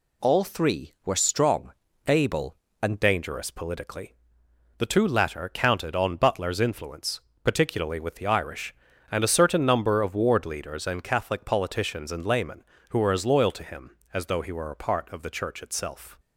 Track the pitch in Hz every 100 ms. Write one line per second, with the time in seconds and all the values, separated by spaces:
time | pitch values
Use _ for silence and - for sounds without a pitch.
0 | _ _ 123 170 190 - 160 82 - _
1 | - 92 - - 147 95 - _ _ _
2 | - 151 135 76 67 _ _ _ 107 104
3 | 104 95 82 67 - - 85 87 - -
4 | 98 _ _ _ _ _ _ _ - 190
5 | 214 117 92 - 90 - 127 110 80 90
6 | 92 87 131 - 90 90 117 104 76 76
7 | - - _ _ - - 160 101 78 82
8 | 82 - 95 107 80 82 - _ _ _
9 | _ 110 110 - 170 170 131 123 107 107
10 | 101 101 120 113 82 76 76 78 95 90
11 | - 123 - 104 - 104 92 - 101 -
12 | 76 85 87 123 82 - _ _ _ 120
13 | 104 92 107 143 107 - 82 73 64 _
14 | _ 95 85 90 80 82 78 73 - 90
15 | - 87 80 - 85 - - - 92 71
16 | - - _